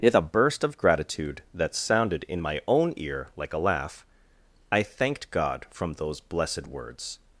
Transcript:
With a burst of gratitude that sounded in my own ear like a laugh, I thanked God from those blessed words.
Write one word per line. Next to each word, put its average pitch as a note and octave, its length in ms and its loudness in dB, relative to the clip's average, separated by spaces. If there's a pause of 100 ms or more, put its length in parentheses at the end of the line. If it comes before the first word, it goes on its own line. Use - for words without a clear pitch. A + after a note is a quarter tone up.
With A#2 140 6
a G2 60 8
burst A2+ 420 2
of D3 160 -4
gratitude D#2 640 2 (100)
that D#2+ 220 -2
sounded A2 500 0
in F2 160 -6
my D2+ 260 -4
own D#3+ 300 2
ear C#2 400 -8
like D2 160 -8
a D#2 60 -2
laugh, E2 440 -2 (680)
I G#2+ 100 4
thanked - 480 -2
God C#2 400 -2
from E2+ 240 -4
those D2+ 280 -6
blessed E2 440 -4
words. - 540 -12 (200)